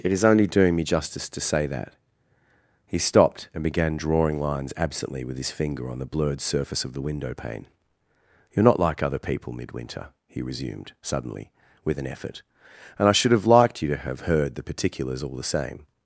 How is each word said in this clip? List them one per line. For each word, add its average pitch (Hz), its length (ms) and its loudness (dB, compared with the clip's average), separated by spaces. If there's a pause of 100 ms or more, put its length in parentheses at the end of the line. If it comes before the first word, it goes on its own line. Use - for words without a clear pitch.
"It 92 80 2
is 95 140 2
only 110 220 8
doing 90 280 4
me 82 80 0
justice - 460 -2
to - 100 -12
say 76 280 -2
that." 65 260 -8 (920)
He - 100 -4
stopped - 560 4
and 80 100 -6
began 78 340 0
drawing 78 420 0
lines 71 360 -4
absently 69 480 -6
with 64 140 -8
his 65 140 -6
finger 67 400 -4
on 62 80 -10
the 65 80 -8
blurred 71 340 -2
surface - 420 -4
of 64 100 -10
the 67 120 -6
window 69 300 -6
pane. 57 320 -12 (840)
"You're 101 140 4
not - 140 6
like 82 240 0
other 69 160 -2
people, 62 340 -8
Midwinter," 60 560 -12 (180)
he - 140 -10
resumed, 62 520 -10 (100)
suddenly, 58 480 -8 (340)
with 78 140 0
an 67 80 -6
effort; - 340 -10 (560)
"and 104 100 6
I 101 40 8
should 113 200 4
have 104 140 4
liked 117 380 6
you 73 60 -2
to 71 80 -2
have 67 240 -8
heard 73 340 0
the 73 80 -10
particulars 65 580 -4
all 65 160 -8
the 65 60 -10
same." - 420 -6 (200)